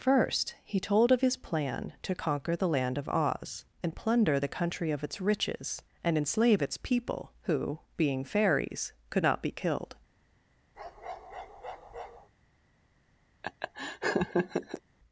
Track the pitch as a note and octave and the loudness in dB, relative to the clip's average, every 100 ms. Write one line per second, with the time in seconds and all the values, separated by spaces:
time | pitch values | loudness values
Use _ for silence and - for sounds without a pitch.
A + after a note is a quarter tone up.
0 | - C4+ - - - - - G3 - G#3 | 4 4 4 0 -6 -10 -4 -4 2 4
1 | A#3+ B3+ B3+ - - D#3+ C#3 B2 D#3 - | 6 6 4 0 -2 -2 0 -2 -6 -8
2 | - F3+ - D3 - E3+ F3+ C#3+ B2+ C3+ | -6 -4 -2 -2 -2 0 2 2 2 -2
3 | C#3+ D#3+ D3 - - - - _ E3+ - | 0 0 0 -2 -8 -12 -16 _ -6 -2
4 | - A#3+ F#3+ C#3 C#3 - E3+ - E3 D3 | 0 4 4 4 0 -2 -2 0 -2 -2
5 | D3 - F#3+ G#3 - - - - _ _ | -4 -2 0 0 -2 -4 -8 -10 _ _
6 | E3+ D#3 D3 - A#3+ G#3 C#3+ - - B3 | 0 2 2 4 4 4 2 -4 -2 0
7 | - - - _ - C#3+ - D3+ _ - | 0 -6 -8 _ 0 0 0 -6 _ 0
8 | D3 C3 C3+ G#3 G#3+ C#3 - - - _ | 0 0 -2 2 2 2 0 -6 -10 _
9 | _ F#3+ E3 - D3+ - F3 D3 - - | _ 0 2 0 -4 -2 -2 -2 -6 -14
10 | _ _ _ _ _ _ _ - - - | _ _ _ _ _ _ _ -18 -18 -14
11 | - - - - - - - - - - | -12 -12 -14 -16 -16 -14 -14 -14 -16 -16
12 | - - - _ _ _ _ _ _ _ | -16 -18 -20 _ _ _ _ _ _ _
13 | _ _ _ _ - _ - - C#4 - | _ _ _ _ -14 _ -12 -10 -12 -4
14 | - - - - F3+ F3+ - - _ _ | -2 0 0 0 0 -6 -6 -14 _ _
15 | _ | _